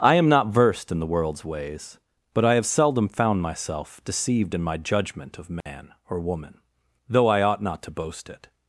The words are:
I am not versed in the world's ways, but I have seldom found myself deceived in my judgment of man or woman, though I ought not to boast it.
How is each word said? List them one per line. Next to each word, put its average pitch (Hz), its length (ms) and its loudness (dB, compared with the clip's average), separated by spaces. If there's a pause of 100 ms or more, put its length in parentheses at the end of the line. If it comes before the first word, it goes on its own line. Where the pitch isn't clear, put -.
I 139 120 6
am 170 120 4
not 139 200 4
versed 110 440 2
in 87 80 -2
the 80 120 -2
world's 80 340 -2
ways, 76 540 -10 (340)
but 113 100 2
I 117 120 4
have 117 100 2
seldom 135 420 2
found 104 360 0
myself 78 600 -8
deceived 104 520 -2
in 87 80 -2
my 82 160 -4
judgment 95 600 -4
of 78 120 -18
man 73 420 -12 (160)
or 90 120 -6
woman, 85 400 -8 (460)
though 120 220 4
I 101 140 4
ought 101 200 0
not 87 200 -6
to - 80 -14
boast 80 400 -10
it. - 200 -20 (180)